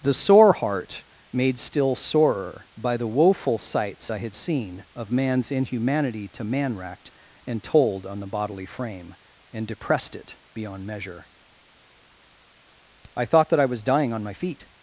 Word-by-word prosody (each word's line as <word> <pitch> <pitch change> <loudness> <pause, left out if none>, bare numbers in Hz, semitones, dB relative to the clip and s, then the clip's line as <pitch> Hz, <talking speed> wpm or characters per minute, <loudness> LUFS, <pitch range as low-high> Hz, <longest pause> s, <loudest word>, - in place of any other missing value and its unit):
The 140 0 +3
sore 205 +3 +9
heart 100 - -5 0.3
made 125 0 0
still 135 +1 +1
sorer 155 -6 +1
by 120 +2 -2
the 120 -1 -4
woeful 150 - +3
sights 105 +2 -3
I 110 -2 -4
had 115 -1 -8
seen 105 - -4
of 115 -2 -10
man's 130 0 +1
inhumanity 130 -4 -2
to 110 - -10
man 130 0 -2
racked 90 -1 -13 0.3
and 115 -3 -5
told 100 -6 +2
on 100 +1 -9
the 100 - -10
bodily 100 -1 -5
frame, 95 -5 -10 0.3
and 110 0 -7
depressed 110 - -2
it - - -14 0.2
beyond 100 -3 -10
measure. 100 -4 -10 1.9
I 125 - 0
thought 160 +4 +5
that - - +3
I 140 - +6
was 125 -4 -3
dying 135 -1 +2
on 110 -1 -5
my 105 -1 -8
feet. 175 - -8
115 Hz, 160 wpm, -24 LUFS, 100-135 Hz, 1.9 s, sore